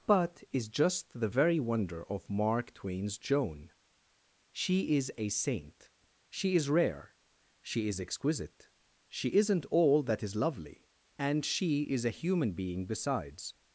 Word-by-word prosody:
But 180 -5 +3
is 125 -5 -1
just 145 +2 0
the 110 -2 +1
very 155 +9 +4
wonder 105 - -2
of 100 -1 -5
Mark 110 +4 0
Twain's 100 +2 -5
Joan. 120 - -1 0.8
She 185 -5 +1
is 135 -2 0
a 105 -1 -2
saint; 100 - -3 0.4
she 190 -2 0
is 155 -5 +3
rare, 145 - +1 0.5
she 110 -2 -2
is 100 -2 -3
exquisite, 145 - -3 0.4
she - - -3
isn't 200 -5 +3
all 150 -3 +6
that 110 -4 -1
is 105 0 -5
lovely, 110 - -3 0.3
and 145 +1 0
she 150 -5 +1
is 130 -4 -1
a - - +3
human 165 - 0
being 90 0 -5
besides. - - -4
125 Hz, 145 wpm, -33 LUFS, 105-160 Hz, 0.8 s, all